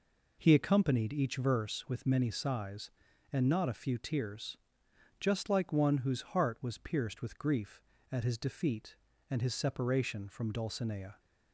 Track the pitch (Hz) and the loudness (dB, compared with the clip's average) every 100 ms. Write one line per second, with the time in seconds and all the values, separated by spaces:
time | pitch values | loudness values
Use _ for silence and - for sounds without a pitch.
0 | _ _ _ _ 160 151 - 202 185 127 | _ _ _ _ 6 6 6 2 4 2
1 | 110 143 135 - 131 123 107 - - 123 | 2 -2 -2 0 0 0 -2 -8 -6 -4
2 | 135 131 120 - 143 123 98 101 - _ | 2 2 2 -2 -4 -4 -6 -10 -14 _
3 | _ _ _ 139 127 175 160 110 135 120 | _ _ _ 2 2 4 0 -4 -4 -4
4 | - 151 107 110 - - _ _ _ _ | -4 -4 -4 -8 -12 -14 _ _ _ _
5 | - _ 190 196 - 196 180 151 147 143 | -20 _ -2 0 2 0 2 2 4 2
6 | 131 123 - 185 135 113 123 - - 156 | 0 -4 -2 0 0 -2 -8 -8 -4 -2
7 | 113 - 113 - 147 135 101 - _ _ | -2 -6 -10 -4 0 0 -2 -16 _ _
8 | _ 127 113 117 135 - 160 110 - - | _ -2 -2 -2 -4 -2 -2 -2 -8 -20
9 | _ _ _ 131 123 - 139 - 123 131 | _ _ _ -2 -2 -2 -4 -2 0 2
10 | 123 107 98 - 113 110 113 - 113 104 | 0 -6 -10 -4 -4 -2 -4 -4 -4 -4
11 | 95 - _ _ _ | -10 -16 _ _ _